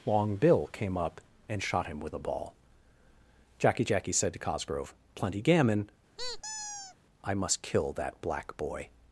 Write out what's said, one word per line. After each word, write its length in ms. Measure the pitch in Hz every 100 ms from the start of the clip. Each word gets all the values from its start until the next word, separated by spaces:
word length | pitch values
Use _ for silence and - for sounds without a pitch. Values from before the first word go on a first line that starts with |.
Long 300 | - 107 107
Bill 320 | 101 165 120 73
came 300 | - 101 90
up 240 | 80 - - - -
and 140 | 107
shot 260 | - 92 85
him 120 | 76
with 140 | 78
a 60 | 71
ball. 360 | - 69 76 - _ _ - _ - - - - _ _
Jacky 240 | 120 -
Jacky 280 | 113 101 -
said 220 | - 95
to 80 | -
Cosgrove: 540 | - 78 - 71 67 - _ -
'Plenty 260 | 104 98
gammon; 480 | 135 170 120 104 101 _ _ - 494 466 855 855 831 807 784 - _ _
I 100 | -
must 280 | 98 90 -
kill 320 | - 101 69
that 280 | - 67 -
black 340 | 85 71 - -
boy.' 320 | 73 69 - - -